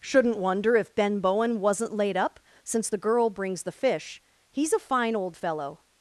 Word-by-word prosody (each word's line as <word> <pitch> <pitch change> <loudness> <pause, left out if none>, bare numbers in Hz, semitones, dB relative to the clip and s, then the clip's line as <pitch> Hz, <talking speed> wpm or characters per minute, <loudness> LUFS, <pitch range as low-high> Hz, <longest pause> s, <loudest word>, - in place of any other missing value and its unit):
"Shouldn't 240 -4 +3
wonder 200 +4 +2
if 215 -4 +1
Ben 205 -1 +2
Bowen 215 +4 +1
wasn't 210 +3 +1
laid 205 -2 0
up, 305 - -1 0.2
since 225 -4 -1
the 215 - -2
girl 230 +3 +2
brings 195 -4 -5
the 180 - -6
fish. 260 +8 -2 0.3
He's 305 +8 -1
a 445 - +4
fine 240 - 0
old 185 -5 -4
fellow. 155 -5 -6
210 Hz, 190 wpm, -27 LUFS, 190-230 Hz, 0.3 s, a